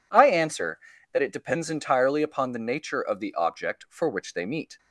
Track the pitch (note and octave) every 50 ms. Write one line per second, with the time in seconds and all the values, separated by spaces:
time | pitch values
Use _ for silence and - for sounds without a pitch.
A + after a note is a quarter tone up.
0 | _ _ - A3 C#4 C#4+ F#3+ E3 D#3+ D#3 - - F2 E2 D#2+ _ - - - -
1 | _ _ - B2+ C#3 - - C#3 _ - C3 E3 D#3+ D#3+ D#3+ D3 - - C#3+ B2+
2 | B2+ C3+ C#3+ D3+ D3+ D3+ - - C3 B2+ A#2+ A#2 A2+ A#2 B2+ D#3 - - D3 C3
3 | - - G#2+ F#2+ G#2+ G2 - D#2 E2+ E2 - - E2+ E2+ - _ - _ - -
4 | E3+ D#3 G2 F#2 - - - F2 F2 G2+ D3 E3 - _ - _ _ _